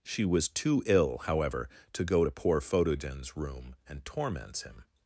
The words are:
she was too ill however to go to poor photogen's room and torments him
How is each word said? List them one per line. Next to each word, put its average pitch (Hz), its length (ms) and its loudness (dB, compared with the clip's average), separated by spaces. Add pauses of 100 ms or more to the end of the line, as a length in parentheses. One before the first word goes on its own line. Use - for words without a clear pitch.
she - 220 -2
was 87 220 4
too 147 380 0
ill 82 340 4
however 73 500 -2 (240)
to 98 100 -4
go 85 220 4
to 76 80 2
poor 80 320 2
photogen's 71 760 -2
room 64 400 -8 (100)
and 73 180 -12
torments 90 580 -6
him - 240 -18 (180)